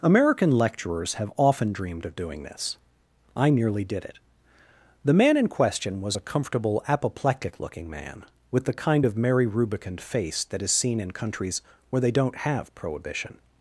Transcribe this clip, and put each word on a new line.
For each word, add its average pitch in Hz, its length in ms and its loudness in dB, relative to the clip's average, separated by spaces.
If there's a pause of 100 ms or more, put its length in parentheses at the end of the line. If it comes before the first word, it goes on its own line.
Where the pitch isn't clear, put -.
American 208 480 4
lecturers 90 640 0
have 104 220 -6
often 139 340 2
dreamed 87 340 -8
of 82 100 -8
doing 78 260 -8
this. - 360 -10 (580)
I 139 160 4
nearly 113 320 2
did 95 200 -6
it. - 140 -16 (880)
The 143 80 4
man 269 240 6
in 254 100 2
question 98 540 -2
was 101 160 -4
a 101 60 -4
comfortable 113 640 -2
apoplectic - 720 -2
looking - 300 -10
man 73 360 -12 (240)
with 123 160 0
the 131 80 0
kind 147 340 2
of 107 120 0
merry 123 300 2
rubicund 101 520 -2
face - 460 -4
that 95 160 -8
is 98 100 -4
seen 117 300 0
in 92 120 -8
countries 101 500 -6 (260)
where 127 120 0
they 123 100 2
don't 131 260 0
have - 380 -4
prohibition. - 640 -8 (220)